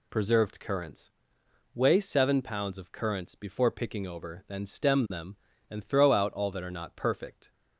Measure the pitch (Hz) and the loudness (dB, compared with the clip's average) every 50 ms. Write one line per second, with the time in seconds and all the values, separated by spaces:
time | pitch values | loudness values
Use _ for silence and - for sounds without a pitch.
0 | _ _ - 113 101 98 117 113 110 101 - - - - 101 90 85 78 - - | _ _ -2 -2 2 4 4 4 4 2 -2 -12 -6 -4 -4 -4 -4 -8 -12 -16
1 | - - _ _ _ _ _ _ _ _ _ _ _ _ _ 120 127 139 165 208 | -20 -20 _ _ _ _ _ _ _ _ _ _ _ _ _ 2 4 4 4 4
2 | 196 - - 143 131 135 139 135 131 - 113 101 101 98 92 95 87 _ - - | 2 2 2 2 4 4 2 0 0 -2 -6 -4 -4 -4 -4 -6 -10 _ -8 -4
3 | 117 110 104 95 90 - - _ - 98 - - 127 117 - - 123 - - 104 | -2 -2 -2 -2 -4 -8 -12 _ -12 -10 -2 2 0 0 2 -2 -6 -4 -4 -6
4 | 98 90 87 85 82 82 85 92 - _ 101 98 101 98 - - - 139 139 139 | -6 -6 -6 -8 -8 -10 -12 -12 -12 _ -6 -6 -6 -8 -6 0 2 2 4 2
5 | 120 - 92 85 82 90 101 _ _ _ _ _ _ _ 104 107 - _ - 139 | 0 -2 -4 -8 -8 -10 -12 _ _ _ _ _ _ _ -10 -10 -6 _ 4 4
6 | 143 143 123 101 98 104 - 98 101 101 90 95 90 90 90 85 85 - _ - | 6 6 6 4 2 0 0 -2 -2 -2 -2 -4 -6 -6 -6 -8 -8 -10 _ -4
7 | - 117 107 - - 69 _ _ - _ _ _ _ _ _ | -2 -2 -2 -2 -8 -12 _ _ -20 _ _ _ _ _ _